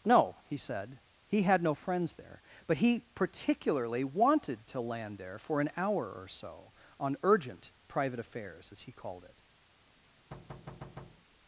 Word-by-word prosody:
No, 240 Hz, +4 st, +6 dB
he 145 Hz, -, -6 dB
said, 135 Hz, -1 st, -7 dB, 0.3 s
he 210 Hz, 0 st, +3 dB
had 190 Hz, -2 st, +5 dB
no 155 Hz, -2 st, +3 dB
friends 175 Hz, +2 st, -2 dB
there, -, -, -19 dB, 0.2 s
but 165 Hz, -, +2 dB
he 235 Hz, 0 st, +5 dB
particularly 135 Hz, -, 0 dB
wanted 140 Hz, -, +3 dB
to 130 Hz, -, -5 dB
land 115 Hz, -3 st, -6 dB
there 95 Hz, +2 st, -11 dB
for 145 Hz, +6 st, -2 dB
an 145 Hz, +1 st, +1 dB
hour 190 Hz, +1 st, 0 dB
or 95 Hz, 0 st, -13 dB
so -, -, -13 dB, 0.3 s
on 140 Hz, 0 st, -1 dB
urgent 185 Hz, -, +3 dB, 0.2 s
private 135 Hz, -6 st, -2 dB
affairs, 115 Hz, -, -11 dB
as -, -, -13 dB
he -, -, -15 dB
called 90 Hz, 0 st, -12 dB
it. -, -, -24 dB
145 Hz, 145 wpm, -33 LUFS, 120-190 Hz, 0.3 s, No